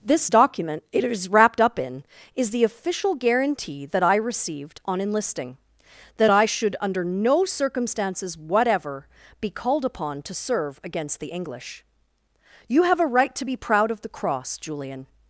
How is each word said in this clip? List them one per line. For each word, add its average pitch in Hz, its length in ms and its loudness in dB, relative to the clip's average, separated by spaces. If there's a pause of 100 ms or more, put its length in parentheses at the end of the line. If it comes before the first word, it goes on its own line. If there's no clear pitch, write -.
This 277 260 2
document 175 560 2 (100)
it 339 100 2
is 208 240 -4
wrapped 220 320 6
up 233 180 4
in, 131 260 -8 (300)
is 226 180 -2
the 233 120 2
official 339 520 -2
guarantee 240 720 -2
that 180 180 0
I 185 120 6
received 170 720 -6
on 185 160 -2
enlisting, 196 560 -4 (600)
that 220 140 6
I 208 160 6
should 208 340 -2
under 185 240 -2
no 226 420 2
circumstances 220 920 -4
whatever 160 680 0 (340)
be 208 80 -2
called 262 360 -2
upon 147 380 -4
to 185 120 -12
serve 160 480 -4
against 156 360 -8
the 151 120 -10
English." 165 520 -10 (840)
"You 302 160 4
have 349 160 4
a 330 80 4
right 254 260 2
to 254 120 -6
be 254 120 -4
proud 214 340 2
of 220 120 -6
the 214 80 -12
cross, 139 480 -4
Julian. 135 480 -10 (240)